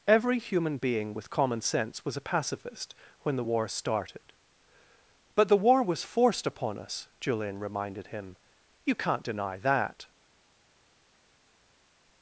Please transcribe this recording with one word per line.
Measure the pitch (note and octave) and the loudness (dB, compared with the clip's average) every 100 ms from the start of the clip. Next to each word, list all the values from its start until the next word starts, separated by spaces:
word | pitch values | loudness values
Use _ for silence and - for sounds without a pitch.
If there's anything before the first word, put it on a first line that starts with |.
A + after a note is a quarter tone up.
| - | 6
"Every | A3 B3 B3 | 4 4 -2
human | - F3+ E3 C#3 | 0 0 0 0
being | C3 A#2 G#2+ | 0 0 -2
with | G#2+ - | -6 -4
common | - C3 A#2 | 0 2 2
sense | - C3+ A2 - | 0 0 -2 -4
was | C#3 C#3 | -6 -6
a | |
pacifist | - E3+ C#3 A#2+ - - - - - _ | -2 -2 -2 -8 -10 -12 -14 -16 -20 _
when | D3+ | -4
the | C3 | -2
war | A#2 A2+ A2 | 0 0 -2
started." | - - G#2+ G2 - - _ _ _ _ _ _ _ _ _ _ | -4 -2 -2 -4 -14 -20 _ _ _ _ _ _ _ _ _ _
"But | - G3+ | 2 6
the | G3+ | 6
war | G#3+ C4 | 8 6
was | G#3 E3 | 4 -2
forced | - - A#3+ - | -2 4 4 4
upon | D3+ - A#2 G#2 | -4 -4 -6 -6
us," | - - - _ | -10 -12 -12 _
Julian | D3+ A2 G#2 G2 | -2 -2 -2 -6
reminded | G#2 G2+ G2+ G2 - | -6 -4 -4 -8 -10
him. | G#2+ F#2+ F#2 _ _ _ _ | -10 -10 -16 _ _ _ _
"You | - | -4
can't | - - A#2+ | -2 0 -2
deny | - G#2 G2+ F#2+ | -2 -2 -4 -2
that." | G#2+ C3+ G#2+ - - _ _ _ _ _ _ _ _ _ _ _ _ _ _ _ _ _ _ _ _ _ | 2 2 0 -6 -20 _ _ _ _ _ _ _ _ _ _ _ _ _ _ _ _ _ _ _ _ _